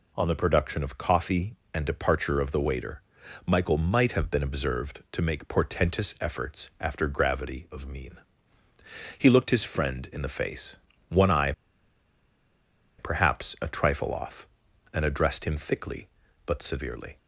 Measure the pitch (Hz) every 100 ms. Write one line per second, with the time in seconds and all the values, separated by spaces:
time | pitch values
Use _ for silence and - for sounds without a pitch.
0 | _ - 85 78 87 78 - - 71 -
1 | - 87 - 92 95 - _ 82 73 -
2 | - 78 - 71 69 73 73 64 - -
3 | _ _ - - - 90 82 78 82 117
4 | 123 - 73 73 69 67 71 60 65 -
5 | - - 82 76 - - 78 - 87 -
6 | 104 - 82 - 65 - - _ 78 -
7 | 76 69 67 65 65 64 - 69 67 67
8 | 64 - _ _ _ _ _ _ - -
9 | - - 135 123 - 120 - - 71 64
10 | 64 78 67 - - - - - _ _
11 | _ 87 95 78 71 71 _ _ _ _
12 | _ _ _ _ _ _ _ _ _ _
13 | - 82 87 60 - - - - 76 69
14 | - - - - - _ _ _ _ -
15 | 76 69 78 - - 76 - - - -
16 | - _ _ _ - 76 - 65 62 57
17 | - -